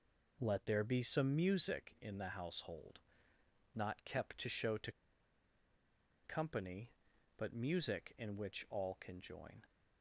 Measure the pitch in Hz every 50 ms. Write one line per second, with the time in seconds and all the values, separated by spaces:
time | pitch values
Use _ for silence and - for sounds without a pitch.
0 | _ _ _ _ _ _ _ - 127 110 101 98 _ - 107 104 107 117 127 123
1 | 123 - - 147 135 135 139 156 175 190 196 180 - - - 69 - - - -
2 | - 110 101 98 95 92 95 101 87 85 - - - - 85 76 - - - -
3 | _ _ _ - - _ _ _ _ _ _ _ _ _ - 113 104 104 - -
4 | _ - - 131 113 _ - - - 117 - - - 113 110 107 - - - _
5 | _ _ _ _ _ _ _ _ _ _ _ _ _ _ _ _ _ _ _ _
6 | _ _ _ _ _ - - 160 160 156 - 113 95 92 90 98 117 - - _
7 | _ _ _ _ _ _ _ - 110 104 - 117 117 139 170 180 151 - 101 85
8 | - - - - 120 107 101 101 104 95 - - - _ 123 104 95 95 95 _
9 | - - 92 90 - - 87 85 78 - - 110 - _ _ _ _ _ _ _